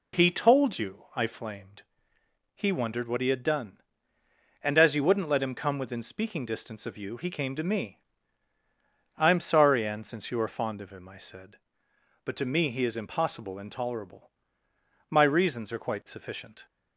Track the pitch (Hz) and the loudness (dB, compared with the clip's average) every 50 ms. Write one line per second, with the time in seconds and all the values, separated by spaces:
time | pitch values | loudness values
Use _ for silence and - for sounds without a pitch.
0 | _ _ - - 175 180 175 - - 226 254 285 285 240 - - 110 95 95 101 | _ _ 4 4 4 4 4 6 6 8 8 8 6 2 0 -2 -6 -6 -6 -12
1 | - _ - 131 117 113 - - 120 110 104 98 98 98 101 - - _ _ _ | -20 _ -4 -2 -2 -2 -4 -8 -10 -10 -10 -10 -14 -20 -20 -20 -20 _ _ _
2 | _ _ _ _ _ _ _ _ _ _ _ - - 202 185 139 120 113 107 120 | _ _ _ _ _ _ _ _ _ _ _ -2 -2 0 0 0 -2 -2 -2 -4
3 | 120 117 120 123 131 127 131 127 127 156 151 143 117 98 98 _ _ _ _ _ | -2 -2 -2 0 2 0 0 0 0 0 0 0 -4 -8 -14 _ _ _ _ _
4 | _ _ _ _ _ _ _ _ _ _ _ _ - 143 143 156 160 151 139 147 | _ _ _ _ _ _ _ _ _ _ _ _ -4 2 6 6 6 6 6 2
5 | 135 160 196 196 180 147 147 139 135 131 123 - - 147 143 139 135 113 123 117 | 4 4 4 4 2 0 0 0 0 -2 -6 -2 -2 -2 -2 -2 -4 -4 -6 -6
6 | 110 - - - 220 220 - 160 123 107 113 - - - 113 107 - 120 - 107 | -6 -6 -4 -4 -6 -4 -4 -6 -4 -4 -4 -4 -4 -8 -8 -8 -8 -10 -8 -8
7 | 101 95 117 120 165 180 175 - 139 131 135 147 160 180 214 196 123 101 - _ | -10 -10 -8 -6 -6 -6 -4 -4 -4 -4 -4 -4 -2 -2 -2 -2 -2 -6 -12 _
8 | _ _ _ _ _ _ _ _ _ _ _ _ _ _ _ _ _ _ _ _ | _ _ _ _ _ _ _ _ _ _ _ _ _ _ _ _ _ _ _ _
9 | _ _ _ - 156 165 180 170 - - - 156 147 143 139 120 107 107 104 107 | _ _ _ 2 4 4 4 4 0 2 6 6 6 6 6 2 0 -2 -4 -6
10 | 110 - - 107 - - 123 117 110 107 - - 117 110 107 101 101 92 98 92 | -8 -10 -10 -10 -8 -4 -2 -2 -2 -2 -2 -4 -4 -4 -4 -8 -12 -14 -14 -16
11 | 90 92 98 98 - - - 95 95 98 104 _ _ _ _ _ _ _ _ _ | -16 -18 -16 -14 -14 -14 -14 -16 -18 -20 -20 _ _ _ _ _ _ _ _ _
12 | _ _ _ _ _ - - - 139 123 135 165 165 139 113 131 127 120 107 113 | _ _ _ _ _ -8 -4 -4 -4 0 0 0 0 0 0 0 -2 0 -2 -4
13 | 104 101 - 160 165 156 - - 113 98 92 98 101 104 - - 123 123 123 113 | -8 -6 -2 -2 -2 0 -2 -6 -8 -10 -10 -10 -10 -10 -6 -6 -4 -4 -4 -6
14 | 101 87 - - - _ _ _ _ _ _ _ _ _ _ _ _ _ _ _ | -8 -10 -16 -20 -20 _ _ _ _ _ _ _ _ _ _ _ _ _ _ _
15 | _ _ 156 151 147 143 143 170 190 170 120 120 110 - 113 110 - - 110 101 | _ _ 4 4 6 6 6 4 2 2 0 -4 -6 -6 -8 -6 -4 -4 -6 -4
16 | _ - - 110 - - 113 - - 110 107 - - _ _ _ _ _ _ | _ -12 -14 -12 -10 -10 -10 -10 -12 -14 -20 -20 -20 _ _ _ _ _ _